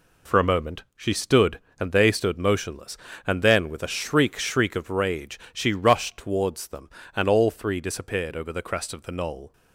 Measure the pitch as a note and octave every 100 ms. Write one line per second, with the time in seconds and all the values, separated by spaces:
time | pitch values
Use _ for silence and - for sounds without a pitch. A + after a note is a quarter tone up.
0 | _ _ - G2 F#2 F2+ D2+ F2+ _ _
1 | - G2 - B2+ F2 - _ _ F#2 G2
2 | A2 G#2+ G2 E2 F#2+ G2+ - C#2+ - -
3 | - - - F#2 G#2 A2 D#2+ D#2 - -
4 | - D3+ C#3 - - C3+ G#2+ F#2 - F#2+
5 | F#2+ E2 C#2+ - - - A#2+ G2 G#2 A#2
6 | - - - G2 F#2+ D#2+ - C#2+ - -
7 | - - G2 G#2+ A2+ - A2 F#2 F2+ -
8 | - G2 E2 E2 D#2+ E2+ - F2 - D#2+
9 | - F2+ E2+ C2+ C#2 _ _